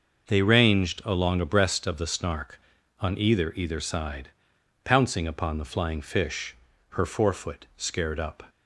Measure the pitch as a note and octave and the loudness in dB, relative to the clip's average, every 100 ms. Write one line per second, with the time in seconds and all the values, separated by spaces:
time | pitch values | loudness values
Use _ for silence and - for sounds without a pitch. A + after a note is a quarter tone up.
0 | _ _ - G2+ G2 A#2 A#2 G2 F2+ - | _ _ 0 2 6 8 8 4 0 -4
1 | - F#2 F2+ F2+ D#2+ G#2 F#2 - - E2 | -4 0 2 0 2 2 2 0 -6 -6
2 | E2 - F#2 D#2 - - _ _ _ _ | -6 -4 -4 -4 -8 -18 _ _ _ _
3 | F#2+ - G#2 A2 D#2+ - F2 D#2+ - E2+ | -4 0 2 2 0 -4 -6 -4 -4 -6
4 | D#2 C#2+ C2+ _ _ _ _ _ - C3 | -6 -8 -14 _ _ _ _ _ 2 4
5 | B2 G2 D#2+ D#2 E2 D#2 D2 - E2 D#2 | 4 0 -4 -4 -4 -4 -4 -4 -2 -4
6 | - G#2 E2 - - - _ _ _ - | -2 -2 -2 -6 -12 -16 _ _ _ -4
7 | F2 - G#2 F2+ - C#2+ - _ - - | -4 2 0 0 -10 -12 -18 _ -8 -4
8 | D#2+ D#2 D#2 - - _ | -4 -4 -8 -10 -20 _